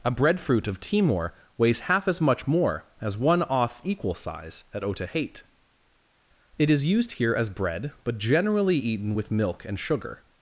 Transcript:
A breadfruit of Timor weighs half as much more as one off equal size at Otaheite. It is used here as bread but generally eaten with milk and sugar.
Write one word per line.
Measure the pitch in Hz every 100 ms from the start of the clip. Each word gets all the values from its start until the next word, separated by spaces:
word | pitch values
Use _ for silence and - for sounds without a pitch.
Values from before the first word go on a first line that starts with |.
A | 123
breadfruit | 120 147 180 - 120 107
of | 95
Timor | - 208 185 92 82 - _ -
weighs | 117 117
half | - 185 196
as | 170
much | 151 120 -
more | 160 135 78 - _
as | 110 101
one | 139 175
off | - 131 120 -
equal | 185 202 98
size | 85 - 80 80 - -
at | 107
Otaheite. | 98 95 90 160 139 - - _ _ _ _ _ _ _ _ _ _ -
It | 151
is | 147
used | 143 214 233
here | - 117
as | 117 110
bread | 95 92 82 143 -
but | - 110
generally | 110 151 208 208 190 165
eaten | 117 110 104
with | 107 104
milk | 107 101 -
and | - 101
sugar. | - 143 - - _ _